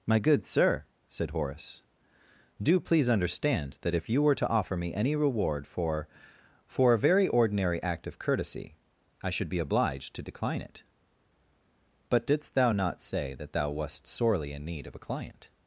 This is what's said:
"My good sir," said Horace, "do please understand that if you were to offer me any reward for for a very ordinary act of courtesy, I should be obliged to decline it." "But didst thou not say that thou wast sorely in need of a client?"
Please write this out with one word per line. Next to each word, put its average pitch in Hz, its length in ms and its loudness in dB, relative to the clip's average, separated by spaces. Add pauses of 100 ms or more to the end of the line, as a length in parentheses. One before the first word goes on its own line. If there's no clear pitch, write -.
"My 113 100 4
good 110 260 2
sir," 139 420 2 (220)
said 82 220 -4
Horace, 73 540 -4 (760)
"do 156 200 4
please 156 280 2
understand 92 720 0
that 85 140 0
if 82 140 0
you 131 140 2
were 147 120 4
to - 120 -2
offer 104 300 0
me 87 160 -2
any 127 240 0
reward 101 500 0
for 78 400 -2 (580)
for 127 280 4
a 113 60 4
very 175 280 4
ordinary 101 560 2
act 87 240 -4
of - 120 -10
courtesy, - 580 -4 (460)
I 95 80 0
should 87 180 -4
be 87 100 -2
obliged 80 540 -2
to - 100 -10
decline 131 380 -6
it." - 240 -16 (1200)
"But 120 160 2
didst - 300 -2
thou 127 160 4
not 98 320 0
say 71 340 -4
that 73 180 -10
thou 76 180 0
wast 76 340 -6
sorely 87 460 -2
in 73 120 -8
need 78 220 -8
of - 80 -12
a - 60 -14
client?" - 500 -10 (160)